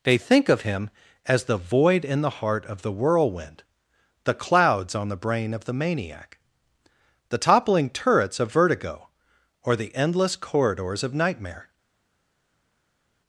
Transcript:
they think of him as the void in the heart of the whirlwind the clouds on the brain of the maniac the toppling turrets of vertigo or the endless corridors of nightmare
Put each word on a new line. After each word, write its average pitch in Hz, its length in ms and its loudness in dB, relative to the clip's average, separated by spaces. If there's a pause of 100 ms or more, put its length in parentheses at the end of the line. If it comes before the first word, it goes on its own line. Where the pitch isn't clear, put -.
they 127 140 4
think 269 320 2
of 131 120 2
him 104 280 -4 (360)
as 131 180 2
the 113 140 0
void 143 480 2
in 139 160 -2
the 147 80 -2
heart 107 360 -4
of 101 160 -10
the 110 100 -4
whirlwind 101 720 -2 (600)
the 123 100 0
clouds 127 640 2
on 104 140 -2
the 104 60 -4
brain 110 380 -4
of 107 120 -10
the 123 80 -6
maniac 131 640 -8 (920)
the 120 80 -4
toppling 175 520 4
turrets 139 500 0
of 117 120 -2
vertigo 143 580 0 (540)
or 123 120 2
the 107 200 -10
endless 175 400 0
corridors 101 680 -2
of 131 100 -6
nightmare 139 580 -6 (1600)